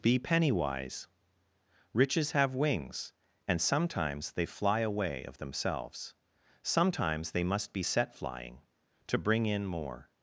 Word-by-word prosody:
Be 120 +3 +5
penny 165 +3 +3
wise; 70 - -2 0.9
riches 140 +6 +3
have 140 -2 +3
wings, 130 - -1 0.3
and 85 -2 +2
sometimes 85 - +1
they 85 - 0
fly 105 +5 +1
away 100 - -1
of - - -13
themselves, 70 - -4 0.5
sometimes 85 - +2
they 90 - 0
must 100 +3 -1
be 95 - -2
set 90 - +1
flying, 60 0 -8 0.5
to - - +2
bring 110 +1 +2
in 100 -1 0
more. 75 -9 -6
100 Hz, 135 wpm, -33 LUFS, -, 0.9 s, Be